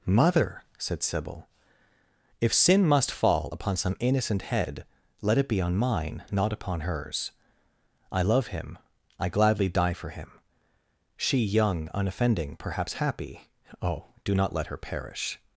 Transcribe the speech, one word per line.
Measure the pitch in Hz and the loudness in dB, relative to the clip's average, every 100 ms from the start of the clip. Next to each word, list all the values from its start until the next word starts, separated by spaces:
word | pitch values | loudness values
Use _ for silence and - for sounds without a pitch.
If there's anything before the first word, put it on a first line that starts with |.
"Mother," | - 101 160 170 107 - _ _ | 4 4 6 4 0 -4 _ _
said | - 87 | -8 -4
Sybil, | - 82 80 - - _ _ _ _ _ _ _ _ _ | -2 -4 -6 -12 -16 _ _ _ _ _ _ _ _ _
"if | 117 | 0
sin | - - 196 | 4 4 4
must | 175 143 - | 6 4 2
fall | - 107 82 78 | 0 2 2 0
upon | - 104 92 | -4 -2 0
some | 92 95 | -2 0
innocent | 123 135 - 101 | 0 0 0 -4
head, | - 117 85 71 - _ _ _ | -2 -2 -2 -6 -14 _ _ _
let | 104 120 | 2 2
it | 135 | 2
be | 101 | 0
on | 87 | 2
mine | 92 123 98 78 - - | 2 2 0 -2 -8 -4
not | 101 104 | 0 0
upon | 107 - 87 | -2 -4 -4
hers. | 82 78 - - - _ _ _ _ _ _ _ _ | -2 -4 -6 -10 -10 _ _ _ _ _ _ _ _
I | 92 | 0
love | 90 123 123 | 2 2 0
him, | 82 73 - _ _ _ - | -8 -8 -14 _ _ _ -6
I | 92 | -2
gladly | 101 107 107 95 | 4 4 4 2
die | 90 87 | 2 0
for | 87 76 | -2 -8
him. | 78 - - _ _ _ _ _ _ _ _ | -12 -14 -18 _ _ _ _ _ _ _ _
She | - 131 | -2 0
young | 104 107 107 87 80 | 2 4 2 0 -2
unoffending | 98 98 - 120 98 73 | -2 -2 0 2 2 -2
perhaps | - 92 82 87 | -6 -6 -4 -6
happy. | - 147 - 76 - _ _ _ - | -2 -4 -4 -10 -12 _ _ _ -4
Oh! | 90 73 - _ | -4 -4 -8 _
do | - | 0
not | 98 98 | 2 2
let | 82 78 | -2 -4
her | 73 | -8
perish." | - 78 53 - - - _ | -6 -6 -6 -8 -8 -10 _